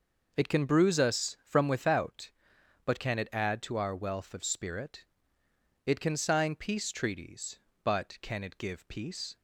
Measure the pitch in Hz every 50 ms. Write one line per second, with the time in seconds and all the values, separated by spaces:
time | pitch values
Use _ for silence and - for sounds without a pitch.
0 | _ _ _ _ _ _ _ - 143 - - 151 147 131 147 160 180 196 175 156
1 | 135 120 113 - - - - _ _ _ - 147 143 143 135 123 - 156 156 123
2 | 87 - _ - - - _ _ _ _ _ _ _ _ _ _ _ - 123 -
3 | - 131 120 110 110 - - 110 107 107 107 113 - - 120 107 101 98 98 90
4 | 104 98 95 98 - - - 95 - - - - - 90 85 98 135 - - -
5 | - _ _ _ _ _ _ _ _ _ _ _ _ _ _ _ _ 131 139 -
6 | - 160 151 147 - - 160 156 156 156 156 _ - - 208 214 - - - -
7 | - 110 95 87 80 - - - - - - _ _ _ _ _ _ 117 104 95
8 | - _ - - - - 117 104 98 92 - _ - 95 90 - _ _ - 110
9 | 107 156 185 - - - - _